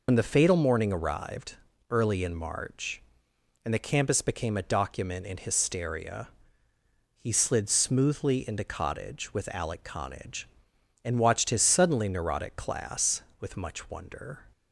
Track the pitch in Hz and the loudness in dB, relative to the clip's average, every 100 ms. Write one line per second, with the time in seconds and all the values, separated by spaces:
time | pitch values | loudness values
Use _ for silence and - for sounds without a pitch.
0 | - 117 - 143 170 175 139 117 107 90 | 4 2 4 4 6 6 4 4 2 0
1 | 78 73 - - - - _ _ _ 117 | -2 -2 -6 -10 -12 -18 _ _ _ 2
2 | 110 95 90 82 80 80 - - - - | 2 2 0 -4 -6 -6 -10 -10 -10 -10
3 | - _ _ _ _ _ 120 110 - 143 | -16 _ _ _ _ _ -2 -2 0 0
4 | 139 139 - - 117 104 - 104 98 - | 2 2 0 -2 -2 -2 0 0 0 -2
5 | 92 90 98 92 - - - 92 82 80 | -4 -4 -8 -8 -2 -2 0 -2 -4 -6
6 | 82 92 - - - _ _ _ _ _ | -8 -10 -12 -18 -20 _ _ _ _ _
7 | _ _ 120 107 - 120 104 - - 127 | _ _ -2 0 2 2 2 0 2 4
8 | 139 147 147 131 117 107 101 - 76 78 | 4 2 0 0 -2 -6 -6 -2 -2 -2
9 | 50 76 - 104 - 90 80 - - - | -10 -10 -6 -6 -4 -6 -6 -6 -10 -8
10 | 65 65 - - - _ _ _ _ _ | -8 -10 -12 -12 -14 _ _ _ _ _
11 | 120 120 113 113 - 113 - - 180 131 | -2 4 4 4 2 2 4 6 6 4
12 | 104 90 82 71 - - - - - - | 0 0 -2 -2 -4 -8 -6 -6 -6 -2
13 | - - - _ 98 - 85 - - 80 | 0 -2 -8 _ -10 -8 -8 -10 -12 -14
14 | 85 - - 147 - _ _ | -12 -14 -12 -14 -18 _ _